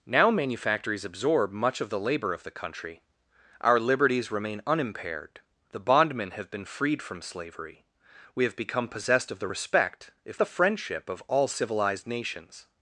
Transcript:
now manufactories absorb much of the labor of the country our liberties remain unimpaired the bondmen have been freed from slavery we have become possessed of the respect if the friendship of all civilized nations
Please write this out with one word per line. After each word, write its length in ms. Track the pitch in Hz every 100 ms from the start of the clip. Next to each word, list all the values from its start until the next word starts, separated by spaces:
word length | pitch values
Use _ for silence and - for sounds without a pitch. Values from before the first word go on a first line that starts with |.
now 260 | - 127 208
manufactories 720 | 214 139 113 107 107 110 107
absorb 460 | 95 92 127 156 98
much 280 | 101 123 -
of 100 | 117
the 100 | 104
labor 340 | 107 147 101
of 100 | 85
the 80 | -
country 500 | - 85 - 82 82 _ _ _ _ _ -
our 180 | - 120
liberties 520 | 117 135 139 123 113
remain 300 | 104 107 104
unimpaired 760 | - 160 123 101 90 78 76 - _ _ _
the 100 | 107
bondmen 520 | 98 135 160 127 95
have 180 | 107 95
been 160 | 101
freed 360 | 98 - 143 147
from 200 | - 90
slavery 640 | - 90 85 - 80 - _ _ _ - -
we 100 | -
have 120 | 123
become 320 | - 113 127 120
possessed 420 | 110 113 127 -
of 100 | 107
the 80 |
respect 680 | 98 98 - 180 95 - - _
if 160 | - -
the 80 |
friendship 640 | - - 180 214 - 82 -
of 140 | 92 -
all 220 | 135 135
civilized 580 | - 113 107 101 98 -
nations 600 | 120 117 85 80 - - _